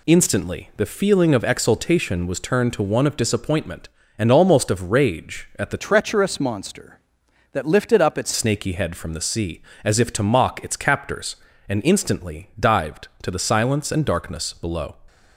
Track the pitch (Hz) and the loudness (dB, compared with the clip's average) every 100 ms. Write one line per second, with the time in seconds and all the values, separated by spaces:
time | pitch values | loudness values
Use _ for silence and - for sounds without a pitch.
0 | - 170 - 104 85 85 - - 104 - | 6 4 4 0 -2 -10 -12 -6 -6 0
1 | 196 196 170 131 92 127 - 110 - 170 | 2 4 4 2 2 -2 0 0 0 0
2 | - 87 87 90 - 127 120 117 98 113 | 0 -4 -4 -6 -4 -2 -2 -2 -2 0
3 | 143 - 117 113 - 156 - 80 - _ | 0 0 -2 -2 -2 -4 -4 -16 -18 _
4 | _ - 113 139 190 143 - 95 90 120 | _ -2 4 6 8 4 4 -4 0 2
5 | 131 78 - - - - 104 92 - 302 | 2 -2 -12 -16 -14 -8 -6 -6 2 2
6 | - 214 196 - 135 104 - - - _ | 2 0 0 -2 -4 -4 -12 -16 -20 _
7 | _ _ _ _ _ 139 131 202 - 220 | _ _ _ _ _ -6 2 2 4 4
8 | 151 147 117 - 113 104 98 87 85 85 | 4 0 -6 -2 -2 -2 -4 -4 -6 -6
9 | 82 80 - 117 95 76 - - 107 107 | -10 -6 -6 -4 -4 -8 -18 -4 0 2
10 | 117 - 101 127 110 - - - - 139 | 2 2 2 4 2 -2 -12 -4 0 0
11 | - - - - _ _ - 101 147 196 | -2 -10 -10 -14 _ _ -6 -2 2 2
12 | - 104 87 78 - - 113 104 80 67 | 2 -4 -4 -14 -16 -2 2 2 0 -10
13 | - _ - 87 - 110 123 143 - 160 | -20 _ -8 -6 0 0 0 -2 -2 -2
14 | 127 85 - 71 - - 85 82 71 - | 0 -2 -4 -10 -10 -8 -8 -6 -8 -12
15 | - _ _ | -20 _ _